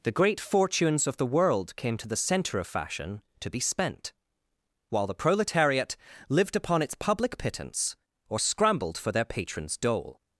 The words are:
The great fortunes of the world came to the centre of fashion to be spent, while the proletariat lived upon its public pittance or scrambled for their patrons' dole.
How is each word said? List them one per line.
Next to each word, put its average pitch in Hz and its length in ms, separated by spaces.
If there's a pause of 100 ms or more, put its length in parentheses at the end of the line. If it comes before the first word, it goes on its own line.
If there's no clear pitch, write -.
The 120 80
great 196 280
fortunes 175 640
of 135 120
the 139 100
world 127 480
came 117 220
to - 100
the 110 80
centre 185 420
of 87 100
fashion 82 560 (200)
to 98 80
be 101 100
spent, - 540 (760)
while 104 180
the 95 80
proletariat 156 840 (320)
lived 180 260
upon 170 260
its 139 120
public 214 420
pittance - 640 (320)
or 107 100
scrambled 156 600
for 110 140
their 107 120
patrons' - 540
dole. 92 420 (200)